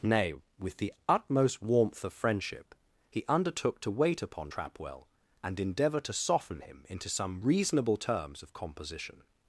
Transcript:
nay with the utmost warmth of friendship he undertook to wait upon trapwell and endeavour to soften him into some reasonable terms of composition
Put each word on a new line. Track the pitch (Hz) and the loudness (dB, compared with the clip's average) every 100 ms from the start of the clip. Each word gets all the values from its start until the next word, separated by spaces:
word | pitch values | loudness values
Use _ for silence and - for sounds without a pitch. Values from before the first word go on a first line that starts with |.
nay | 107 110 90 69 _ _ | 4 4 4 -4 _ _
with | 95 - | -8 -4
the | 101 - - | -6 -2 2
utmost | 196 - 135 131 - | 2 4 4 4 0
warmth | 107 120 110 - | 2 4 4 0
of | 95 | -8
friendship | - 117 104 - - - - _ _ _ | 0 0 0 -2 -10 -16 -20 _ _ _
he | 110 - | -6 2
undertook | 156 180 - 123 - | 2 2 0 -2 0
to | 110 | -4
wait | 104 160 180 | 2 2 0
upon | - - 73 | -6 -8 -8
trapwell | - 73 - 73 65 - _ _ _ | -8 -10 -8 -10 -10 -18 _ _ _
and | 95 92 | -6 -2
endeavour | 98 90 151 151 | -2 2 2 0
to | - | -4
soften | - - 170 - 78 | -6 0 0 0 -12
him | - 67 - | -12 -20 -12
into | 92 101 | -10 -6
some | - 98 92 | -4 -4 0
reasonable | 117 185 196 151 113 104 | 2 4 4 2 2 0
terms | - 107 73 71 | 0 -2 -4 -12
of | - | -16
composition | - 85 78 76 82 - - _ _ | -10 -10 -8 -10 -10 -12 -14 _ _